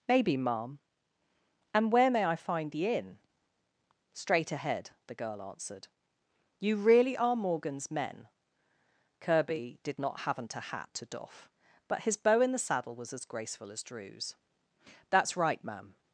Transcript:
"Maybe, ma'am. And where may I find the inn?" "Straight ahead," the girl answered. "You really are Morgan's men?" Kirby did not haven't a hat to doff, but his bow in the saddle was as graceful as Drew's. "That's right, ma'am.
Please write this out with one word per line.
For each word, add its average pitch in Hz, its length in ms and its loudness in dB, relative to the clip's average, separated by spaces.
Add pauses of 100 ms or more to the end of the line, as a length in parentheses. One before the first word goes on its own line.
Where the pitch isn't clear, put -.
"Maybe, 226 300 4
ma'am. 123 420 -2 (920)
And 220 180 4
where 247 180 6
may 226 160 4
I 165 100 2
find 160 360 -2
the 156 180 -2
inn?" 101 300 -4 (920)
"Straight 170 400 0
ahead," 131 380 -4 (160)
the 123 80 -14
girl 110 280 -8
answered. 95 460 -14 (680)
"You 214 180 0
really 240 400 6
are 240 200 0
Morgan's 160 540 -4
men?" 117 380 -6 (920)
Kirby 139 640 0
did 143 140 -6
not 135 240 -4
haven't 131 340 -4
a 120 40 -6
hat - 340 -10
to - 120 -10
doff, - 440 -14 (380)
but - 140 -4
his 214 140 0
bow 220 240 4
in 254 120 4
the 254 60 -2
saddle 127 380 -2
was 120 180 -10
as 127 100 -10
graceful 110 460 -10
as 107 140 -12
Drew's. 107 520 -12 (760)
"That's - 260 4
right, 160 280 0
ma'am. 104 300 -12 (200)